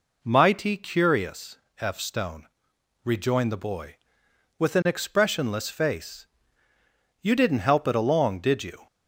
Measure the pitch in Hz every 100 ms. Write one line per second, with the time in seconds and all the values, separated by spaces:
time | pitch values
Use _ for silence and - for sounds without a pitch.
0 | _ _ 120 123 170 202 208 202 - 170
1 | 175 135 90 - - - _ - 107 -
2 | - 117 92 80 - _ _ _ _ _
3 | 120 113 123 123 117 107 107 90 76 -
4 | _ _ _ _ _ _ 160 185 175 170
5 | - 202 208 - 123 104 - - 156 85
6 | - - - _ _ _ _ _ _ _
7 | _ _ 190 240 240 131 110 143 139 117
8 | 117 165 127 92 113 127 92 - - _